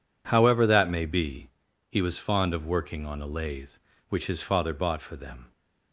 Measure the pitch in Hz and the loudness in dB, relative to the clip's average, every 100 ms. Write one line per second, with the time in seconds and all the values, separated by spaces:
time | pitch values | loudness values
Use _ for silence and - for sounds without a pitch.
0 | _ _ - 117 120 120 113 107 90 85 | _ _ 2 6 6 6 6 6 4 0
1 | 80 90 76 69 - _ _ _ _ 104 | 0 -2 -2 -6 -16 _ _ _ _ 0
2 | 90 - - 101 92 82 78 87 80 80 | 0 -2 0 0 2 -2 -2 -2 -2 -8
3 | 76 71 73 80 80 69 69 - _ _ | -6 -8 -6 -6 -6 -8 -12 -20 _ _
4 | _ 92 - 87 - 95 82 76 87 78 | _ -4 -2 -4 0 0 0 -2 -2 -2
5 | - 76 71 62 62 _ _ _ _ | -8 -14 -14 -16 -18 _ _ _ _